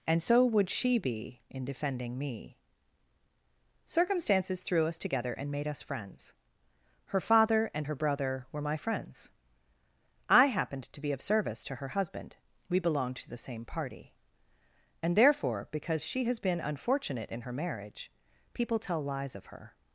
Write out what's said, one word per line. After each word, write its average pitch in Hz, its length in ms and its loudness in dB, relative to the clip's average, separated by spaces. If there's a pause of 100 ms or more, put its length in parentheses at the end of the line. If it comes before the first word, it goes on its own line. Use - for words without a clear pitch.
"And 160 160 4
so 240 200 8
would 220 260 4
she 247 280 2
be 123 520 -4
in 131 160 -6
defending 127 520 -4
me. 131 400 -6 (1300)
Circumstances 330 760 0
threw 165 240 2
us 165 120 -2
together 127 360 -2
and 143 180 -6
made 143 160 -2
us 147 140 -2
friends. - 520 -8 (760)
Her 190 140 0
father 220 520 4
and 147 140 -4
her 143 100 -2
brother 135 560 0
were 147 100 -4
my 147 160 -2
friends. 151 520 -6 (1000)
I 240 200 6
happened 139 360 -2 (100)
to 139 80 -10
be 143 100 0
of 131 100 -2
service 165 440 0
to 131 100 -4
her 135 140 -8
husband. - 460 -4 (320)
We 180 120 4
belonged 135 380 2
to - 120 -12
the 123 80 -6
same 117 260 -6
party. - 500 -6 (880)
And 170 140 2
therefore 170 560 4
because 156 320 -2
she 254 220 -2
has 233 120 0
been 175 220 0
unfortunate 151 720 -2
in 117 120 -4
her 120 120 -8
marriage 123 580 -6 (440)
people 233 260 0
tell 160 240 -2
lies 139 320 -2
of 95 120 -12
her." - 280 -14 (180)